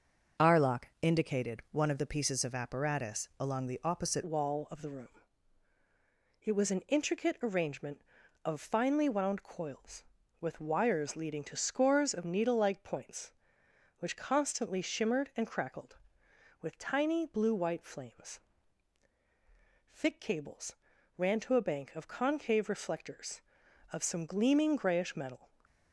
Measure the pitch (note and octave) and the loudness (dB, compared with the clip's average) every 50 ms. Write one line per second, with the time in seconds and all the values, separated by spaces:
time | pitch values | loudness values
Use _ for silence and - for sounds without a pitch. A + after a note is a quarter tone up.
0 | _ _ _ _ _ _ _ - D#3 E3 E3+ D#3+ C#3+ C3 B2 B2 - - _ _ | _ _ _ _ _ _ _ 6 8 8 8 8 6 4 2 0 -4 -12 _ _
1 | - E3 E3 D#3+ D3+ - D3+ B2+ A#2+ A#2 A#2 - - _ - D3 D3+ D3+ C#3+ C3+ | 2 4 4 4 2 0 -2 -2 -2 -4 -6 -10 -12 _ 0 0 2 2 2 0
2 | D3+ - - D3 C3+ - C#3 B2 - B2 B2+ B2+ A#2+ - - B2+ C#3+ D3+ D3 C#3+ | -2 -2 -2 -2 0 0 0 0 -2 -2 -4 -6 -6 -6 -4 -4 -2 -2 -2 -2
3 | B2 G#2 G#2+ - - _ _ _ C#3+ C#3 C3+ C3 C3 B2 B2+ - - D#3+ F3 - | -4 -6 -6 -8 -8 _ _ _ -4 -2 -2 -2 -2 -4 -6 -4 -2 -2 -2 -2
4 | F3 D#3+ - C#3 - E3+ D#3+ D3+ D3 C#3+ D3 D3+ D3 - E3 D3 D3+ D3 C#3 C3+ | -2 -2 -2 -2 -2 -2 -2 -2 0 0 -2 -4 -4 -8 -12 -12 -10 -10 -10 -10
5 | A#2+ - _ - _ _ _ _ _ _ _ _ _ _ _ _ _ _ _ _ | -14 -16 _ -20 _ _ _ _ _ _ _ _ _ _ _ _ _ _ _ _
6 | _ _ _ _ _ _ _ _ _ G#3+ G#3+ G3+ G3+ G3 G3 F#3 - - C4+ D4+ | _ _ _ _ _ _ _ _ _ 0 2 2 2 2 0 -2 0 2 0 2
7 | C#4+ - E4+ - - E4 - - - A#3 F#3 F3+ E3 D3 C3+ - - C#3+ C#3+ - | 2 0 -2 0 0 -2 -2 0 -4 0 0 0 0 0 -4 -6 -8 -10 -10 -10
8 | _ _ _ - - _ _ _ _ D#3+ D#3 C#3+ - - - A3 B3 C4+ C#4+ D4+ | _ _ _ -20 -20 _ _ _ _ -4 -4 -4 -4 0 2 2 2 4 2 2
9 | D4+ C#4+ G#3+ G3+ F#3+ G3 G3+ G3 _ - - - E3 D3 B2+ - - - - - | 2 2 2 0 0 0 -2 -4 _ -14 -10 -8 -8 -8 -10 -12 -16 -18 -18 -18
10 | _ - _ _ _ _ _ _ E3+ E3 - - D#3+ D3+ D#3 E3 A3 B3 G3 D#3 | _ -20 _ _ _ _ _ _ -6 -6 -6 -6 -4 -2 0 2 2 2 2 0
11 | D3 C#3 - D#3 D#3+ D#3 D3+ D3 C#3+ - - - - - - - C4 C4 C#4 C#4+ | -2 -4 -6 -6 -6 -6 -6 -6 -8 -8 -6 -4 -4 -4 2 4 4 6 6 4
12 | D4 C4 - F3 F3 E3+ F3 G3+ A3+ B3 A#3+ A3+ G#3+ G3 G3 - _ - - C#3 | 2 0 -2 -4 -4 -2 0 2 2 4 4 4 4 2 2 -2 _ -6 -6 -6
13 | - - - - - - _ _ _ _ _ _ _ _ _ _ _ _ _ _ | -6 -10 -14 -14 -14 -14 _ _ _ _ _ _ _ _ _ _ _ _ _ _
14 | F3 E3+ - - - - - D4 C#4+ - - - A#3+ E3+ F#3 D#3+ D#3+ - - - | -8 -8 -8 -8 -2 2 2 2 2 0 -2 -4 -4 -2 -2 -4 -2 -4 -2 0
15 | A3 A3 A#3 C4 C#4 C4+ _ - A3+ - - - C3+ - - - - - - - | 0 2 2 0 -2 -2 _ -4 -4 -2 -2 -4 -4 -4 -8 -12 -14 -14 -20 -20
16 | - - _ _ _ _ _ _ - - _ _ - D#3+ - _ - - - C#4 | -20 -20 _ _ _ _ _ _ -20 -20 _ _ -10 -10 -10 _ -6 -2 0 2
17 | D4+ D#4 E4 E4 E4 C#4+ - G#3+ G#3+ A3+ A3+ F#3+ E3+ E3+ E3+ E3 _ - - D3 | 2 2 0 0 -2 -2 -2 0 2 2 2 2 0 -2 -2 -4 _ -12 -14 -14
18 | C3 A#2 _ - - - - - _ _ _ _ _ _ _ _ _ _ _ _ | -14 -14 _ -18 -18 -18 -18 -18 _ _ _ _ _ _ _ _ _ _ _ _
19 | _ _ _ _ _ _ _ _ _ _ - _ _ _ _ _ _ _ _ - | _ _ _ _ _ _ _ _ _ _ -20 _ _ _ _ _ _ _ _ 0
20 | - D#4+ - _ - - F3 D#3 D3 - - - - - - _ _ _ _ _ | 0 0 0 _ -4 -2 -2 -2 -2 -8 -14 -12 -12 -12 -12 _ _ _ _ _
21 | _ _ _ - F3+ F#3 G#3 A3 - - B3+ B3 G#3 F3+ D3 C#3+ C#3 - - D#3+ | _ _ _ 0 2 2 2 2 2 2 2 2 4 2 -2 -2 -6 -8 -10 -12
22 | - - - - B3 C4+ D4+ C#4+ - - A3 A3 G#3 - G3+ - - - E3 - | -10 -10 -4 0 0 0 0 0 0 2 2 2 2 0 -4 -4 -2 -4 -4 -4
23 | - - C#3 - - - - - _ _ _ _ _ - _ _ - - - E3 | -6 -14 -14 -12 -12 -14 -14 -14 _ _ _ _ _ -20 _ _ -14 -10 -8 -6
24 | - - - E3+ E3 - F#3 G3+ A3 C4 C#4+ D4 D#4 D#4 D4+ - - F#3+ F3 F3 | -4 -4 -4 -4 -6 -4 0 2 4 6 6 6 4 4 2 2 2 2 2 2
25 | F3+ - - E3 C#3 C3 B2 - - _ _ _ _ _ _ _ _ _ | 0 -2 -6 -8 -8 -8 -10 -14 -20 _ _ _ _ _ _ _ _ _